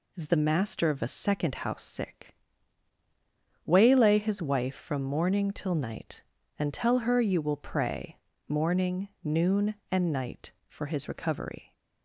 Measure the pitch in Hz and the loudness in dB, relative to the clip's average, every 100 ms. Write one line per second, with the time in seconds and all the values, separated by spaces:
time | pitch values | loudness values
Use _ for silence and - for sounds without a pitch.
0 | _ - 156 156 151 156 202 - 160 139 | _ -12 0 2 2 2 0 0 -2 0
1 | 117 - - 202 - - 110 - - - | -4 -2 -2 0 -2 -2 -6 -4 -6 -6
2 | - _ - _ _ _ _ _ _ _ | -8 _ -20 _ _ _ _ _ _ _
3 | _ _ _ _ _ _ - 180 233 262 | _ _ _ _ _ _ 2 6 6 8
4 | 220 208 214 202 143 139 127 - - 143 | 6 4 0 -4 -2 0 -2 -6 -4 -4
5 | 135 143 180 202 202 196 190 170 120 113 | -2 0 0 0 -2 -4 -2 -2 -2 -8
6 | - - _ _ _ - 147 - 233 247 | -12 -20 _ _ _ -4 -4 0 2 2
7 | 226 247 220 180 151 147 - 156 120 67 | 2 0 2 0 0 -4 -4 -2 -2 -4
8 | - - _ _ - 151 160 180 185 180 | -10 -16 _ _ -4 0 0 0 0 -2
9 | 196 _ 156 156 175 196 208 208 _ 185 | -6 _ -2 0 2 2 0 -4 _ 0
10 | 175 139 123 - - _ _ - 143 147 | 0 0 -4 -10 -16 _ _ -8 -4 -4
11 | - - - 151 - - - _ _ _ | -6 -6 -4 -4 -6 -10 -16 _ _ _